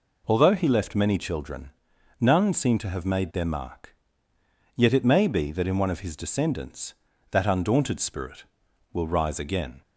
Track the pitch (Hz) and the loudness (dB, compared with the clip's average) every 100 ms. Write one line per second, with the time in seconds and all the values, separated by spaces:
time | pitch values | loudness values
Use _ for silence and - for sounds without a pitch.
0 | _ _ - 110 156 202 156 117 95 104 | _ _ 0 4 4 4 2 2 0 0
1 | 101 98 - 82 69 69 69 _ _ _ | 2 0 -2 -6 -6 -12 -12 _ _ _
2 | _ _ 117 165 208 - 127 113 101 90 | _ _ 2 4 2 0 0 0 -2 -4
3 | 92 95 95 92 85 76 64 - - _ | -2 -2 -2 -2 -4 -4 -8 -16 -20 _
4 | _ _ _ _ _ _ _ - 120 127 | _ _ _ _ _ _ _ 2 2 4
5 | 120 156 208 95 73 82 90 95 95 85 | 4 4 4 0 -2 -2 -2 0 0 -2
6 | 92 78 - - 160 131 65 - - _ | -8 -8 -8 -2 -2 -4 -8 -12 -16 _
7 | _ _ _ 95 101 92 87 131 131 87 | _ _ _ 0 0 0 2 0 0 -4
8 | - 73 65 - - _ _ _ _ 87 | -6 -8 -10 -14 -20 _ _ _ _ -6
9 | 80 82 78 76 76 92 71 64 _ | -2 0 -2 -4 -4 -4 -6 -12 _